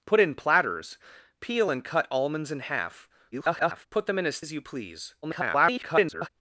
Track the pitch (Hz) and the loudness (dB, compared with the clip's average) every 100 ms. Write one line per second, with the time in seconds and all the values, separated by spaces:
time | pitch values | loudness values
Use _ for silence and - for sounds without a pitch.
0 | - 220 180 131 151 170 135 82 - - | 4 4 4 2 4 4 4 -4 -10 -18
1 | - - _ _ - 233 202 127 - 165 | -20 -20 _ _ -4 0 2 0 0 -2
2 | - 131 143 156 143 143 - 135 85 - | 0 0 0 -2 -6 -8 -4 -4 -4 -10
3 | - _ _ 127 - - 170 - - 214 | -20 _ _ -4 -2 0 -2 -2 -4 -2
4 | 208 190 170 - 151 151 - 139 98 82 | 0 0 -2 -4 -8 -10 -8 -10 -10 -12
5 | - _ 156 - 120 139 160 247 - 165 | -16 _ -8 -2 0 4 4 2 2 2
6 | 170 160 165 _ | 2 -2 -10 _